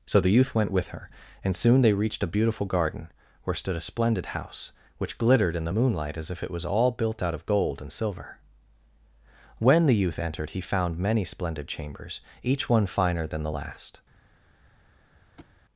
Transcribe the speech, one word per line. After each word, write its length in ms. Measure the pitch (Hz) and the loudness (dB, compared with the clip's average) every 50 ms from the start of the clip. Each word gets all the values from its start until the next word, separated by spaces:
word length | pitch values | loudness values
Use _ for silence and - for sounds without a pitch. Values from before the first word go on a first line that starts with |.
| _ | _
So 140 | - - 101 | 4 2 4
the 120 | 85 92 | 4 6
youth 220 | 101 120 131 - - | 4 4 4 2 0
went 160 | 113 107 90 | -2 -2 0
with 180 | 92 92 82 - | 0 -2 -2 -2
her, 200 | - - - - - - - - - - - | -12 -14 -14 -16 -20 -20 -20 -20 -20 -6 -4
and 120 | 98 92 | -2 0
soon 260 | - - 117 120 135 | 4 4 6 6 6
they 120 | 127 110 104 | 6 4 4
reached 300 | 98 107 110 - - 101 | 2 0 -2 -2 -4 -4
a 140 | 87 90 | -2 0
beautiful 280 | 104 110 113 107 - 104 | 2 2 0 0 -2 -4
garden, 460 | 95 - 90 82 78 78 82 80 - - _ _ _ _ _ _ | -2 0 0 0 0 -2 -6 -12 -12 -18 _ _ _ _ _ _
where 100 | - 87 | -4 -4
stood 220 | - - 98 87 | -4 -2 -4 -4
a 60 | 82 | -4
splendid 460 | - - - - 117 117 113 92 - | -6 -6 -4 -2 0 0 0 0 -2
house, 440 | - - 80 78 - - - - - - _ - _ _ | -6 -8 -8 -8 -8 -10 -10 -10 -10 -12 _ -20 _ _
which 200 | _ - - - | _ -8 -8 -4
glittered 380 | _ 113 117 131 120 104 85 82 | _ 4 6 6 6 4 2 0
in 100 | 82 80 | -2 -2
the 80 | 82 | 0
moonlight 460 | 90 107 127 131 101 80 76 76 76 | 0 2 2 2 2 0 -2 -4 -4
as 120 | 80 80 - | -6 -6 -6
if 120 | 90 - - | -6 -6 -6
it 80 | - | -6
was 140 | 87 85 80 | -6 -6 -4
all 260 | 78 95 107 120 127 | -2 0 2 2 0
built 300 | 113 - 117 110 110 - | 0 0 -2 -2 -2 -2
out 120 | 95 87 82 | -2 -2 -2
of 120 | 78 - | -4 -2
gold 360 | - 104 101 90 78 69 69 | 0 2 2 2 0 -2 -6
and 100 | 73 71 | -8 -8
silver. 460 | - - 113 107 92 87 80 - - - - - _ _ _ _ _ _ _ _ _ _ _ _ _ _ _ - - - - - - | -6 -4 -4 -4 -4 -8 -12 -16 -18 -20 -20 -20 _ _ _ _ _ _ _ _ _ _ _ _ _ _ _ -20 -20 -20 -20 -20 -8
When 280 | - 110 123 151 170 170 | 2 4 6 6 6 6
the 100 | 147 120 | 6 4
youth 240 | 104 95 87 78 - | 4 4 0 0 -2
entered 320 | 82 82 80 - 78 - | -6 -6 -4 -6 -8 -6
he 100 | - 95 | -6 -8
found 360 | 90 - - 95 90 87 82 | -4 -2 -2 0 0 0 -2
many 260 | 85 92 101 113 113 92 | 0 0 0 2 0 0
splendid 440 | - - - 90 85 80 76 71 | -2 -4 -4 -4 -4 -4 -6 -8
chambers, 520 | - - - 76 73 69 - 78 - - - _ - - - | -8 -8 -8 -8 -10 -10 -12 -12 -12 -12 -14 _ -20 -20 -6
each 280 | - 123 135 135 - - | -2 -2 -2 -2 2 2
one 160 | 120 113 104 | 4 4 4
finer 420 | 92 - - 95 90 87 85 80 | 2 0 0 0 2 0 0 -2
than 160 | 78 80 78 76 | -4 -4 -4 -2
the 80 | 78 | -2
last. 500 | 78 73 73 73 - - - - - - _ _ _ _ _ _ _ _ _ _ _ _ _ _ _ _ _ _ _ _ _ _ _ _ _ _ _ - - _ _ _ _ _ _ | -4 -4 -6 -8 -10 -12 -12 -14 -14 -16 _ _ _ _ _ _ _ _ _ _ _ _ _ _ _ _ _ _ _ _ _ _ _ _ _ _ _ -20 -20 _ _ _ _ _ _